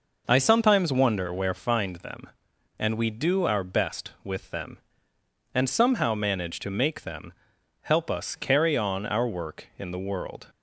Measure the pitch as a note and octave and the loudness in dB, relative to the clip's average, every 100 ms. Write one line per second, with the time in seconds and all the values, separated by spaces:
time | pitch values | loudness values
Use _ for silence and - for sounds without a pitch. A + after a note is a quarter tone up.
0 | _ _ - - - A3+ A3 G3+ F3 B2+ | _ _ 2 4 6 6 6 4 2 4
1 | C3 G#2 F2+ F#2 F#2+ F#2 - A#2 G2 F2 | 4 2 -2 0 0 0 0 0 0 -6
2 | - - - _ _ _ _ - A2 A2 | -10 -12 -14 _ _ _ _ -4 -2 0
3 | A2+ A2 D#3+ F#3+ D#3+ G#2+ F#2 G#2+ F2 - | -2 0 0 2 2 0 0 0 0 -4
4 | - - G2+ F#2+ - E2+ - - _ _ | -14 -12 -6 -6 -4 -8 -8 -14 _ _
5 | _ _ _ _ _ B2+ C3 - B3 A3 | _ _ _ _ _ -2 0 2 2 4
6 | C3 G#2+ G#2 F#2 F2 - G#2 G2 C#3+ - | 0 0 0 -2 -4 -6 -6 -2 -2 -4
7 | - D#2 E2+ - _ _ _ _ - E3 | -10 -10 -12 -18 _ _ _ _ 0 0
8 | - F2 - - - C#3 E3 C#3 G2+ F#2+ | 2 -4 -4 -10 0 2 2 0 0 -2
9 | G#2 G#2+ B2 F2+ D#2+ - - - F#2 F2+ | -2 0 0 -2 -6 -8 -20 -10 -6 -4
10 | G2 F#2+ E2+ - - _ | -4 -4 -6 -10 -16 _